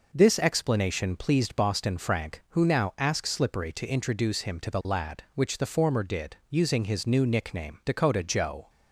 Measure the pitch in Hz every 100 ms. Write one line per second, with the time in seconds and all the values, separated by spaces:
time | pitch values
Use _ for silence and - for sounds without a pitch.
0 | _ 143 214 - 165 - - 107 95 -
1 | 95 90 - 139 117 - 104 98 104 90
2 | - 90 78 - _ 165 170 143 98 -
3 | 139 156 - - 131 95 82 - 117 131
4 | 123 104 113 101 - 85 - 98 95 95
5 | 78 - - - 131 - 131 - 160 123
6 | 95 90 76 - _ 151 170 123 101 104
7 | 117 127 127 113 - 92 76 76 - -
8 | 160 104 87 110 78 71 - _ _